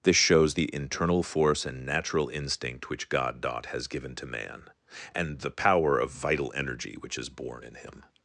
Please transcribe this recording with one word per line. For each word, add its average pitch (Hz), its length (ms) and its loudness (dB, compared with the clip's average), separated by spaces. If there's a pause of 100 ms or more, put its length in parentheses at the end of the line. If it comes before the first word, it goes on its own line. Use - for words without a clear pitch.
This 87 120 6
shows 80 400 6
the 82 180 0
internal 85 480 2
force 78 420 2
and 65 220 -8
natural 76 440 0
instinct 65 600 -6
which - 200 -8
God 64 300 0
dot 62 280 -4
has 64 180 -6
given 65 300 -8
to - 100 -10
Man, 57 420 -10 (460)
and 76 260 -2
the 69 100 -4
power 80 480 4
of 67 120 0
vital 73 460 0
energy 65 440 -6
which - 180 -8
is 62 120 -8
born 60 360 -12
in 58 140 -18
him. - 280 -18 (200)